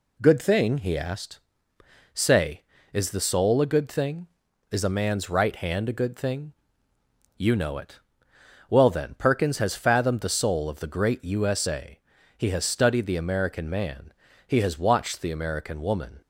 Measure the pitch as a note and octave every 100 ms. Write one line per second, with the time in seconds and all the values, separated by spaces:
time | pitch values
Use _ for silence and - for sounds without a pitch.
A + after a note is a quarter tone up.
0 | _ _ C#3 D3+ - G#3+ A2 C#3 F#2 D2+
1 | E2 G2+ - - _ _ _ _ _ _
2 | _ - - A#2+ D2+ D#2 _ _ _ G#2
3 | F#2+ G2 - F#2+ G2 B2 D3 D3+ C#3+ -
4 | C#3 E3 F3 _ _ _ _ G#2 G2 G2
5 | G#2 G2+ - F2 G#2+ - F2 F2+ A2+ A#2
6 | B2 B2 C3+ C3 D3+ _ _ _ _ _
7 | _ _ _ _ G2 A#2 D2+ C#2 - -
8 | _ _ _ _ - - _ A#2+ B2 E2+
9 | C#2+ - C3 C3+ D3+ C#3+ G2+ - B2+ A#2+
10 | B2+ A#2+ F#2+ - A2+ E2 D2+ D2+ D#2 F2+
11 | G#2 B2 F2 G#2 G#2 G2+ - C#2+ - -
12 | _ _ _ _ A2 F2 - - B2 A#2+
13 | G#2 F2 E2+ F#2+ F#2 - D#2+ F#2+ F#2 B1
14 | - _ _ _ _ B2+ G2 D#2+ F#2 A#2
15 | - - F2 D#2+ D#2+ D#2 - D#2 F#2+ G#2
16 | C2+ -